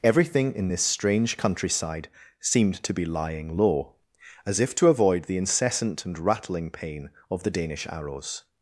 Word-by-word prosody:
Everything 135 +1 +4
in 95 -3 -2
this 90 -1 -1
strange 105 +5 +2
countryside 80 -4 -1 0.3
seemed 105 -6 +2
to - - -2
be 90 - -2
lying 80 +1 -5
low, 105 -10 +2 0.5
as 100 +2 0
if 125 +1 +1
to 175 - +6
avoid 95 - +5
the 95 0 -4
incessant 110 +4 +1
and 90 -3 -8
rattling 90 -4 -2
pain 75 -4 -10 0.2
of - - -4
the - - 0
Danish 75 -4 -5
arrows. 75 -3 -8
90 Hz, 160 wpm, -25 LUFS, 80-110 Hz, 0.5 s, to